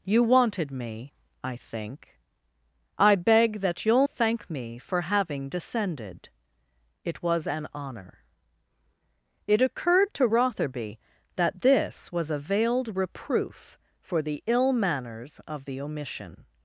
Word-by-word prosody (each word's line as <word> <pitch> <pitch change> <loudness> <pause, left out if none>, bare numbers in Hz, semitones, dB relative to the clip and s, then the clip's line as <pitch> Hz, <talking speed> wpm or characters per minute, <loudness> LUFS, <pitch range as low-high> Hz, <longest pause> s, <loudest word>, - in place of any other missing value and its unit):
"You 220 +5 +4
wanted 230 - +4
me, 120 0 -8 0.3
I 130 0 -4
think. 115 - -10 0.8
I 205 +1 +7
beg 220 +3 +4
that 190 -1 -2
you'll 250 +5 +5
thank 230 -6 -1
me 120 -6 -7
for 175 +8 -2
having 165 -7 -1
descended. 165 - -5 0.7
It 170 - -5
was 170 -2 0
an 155 +1 -3
honor." 135 -10 -10 1.3
It 210 +2 +4
occurred 355 +9 +3
to 260 - +4
Rotherby 140 - 0 0.4
that 175 -2 0
this 265 -6 +2
was 170 -2 -2
a 150 - -1
veiled 220 - 0
reproof 190 -2 -3 0.2
for 170 -4 -2
the 150 -1 -5
ill 250 +3 +3
manners 140 - -2
of 150 -3 -8
the 135 -1 -6
omission. 145 -1 -8
175 Hz, 125 wpm, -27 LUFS, 135-225 Hz, 1.3 s, I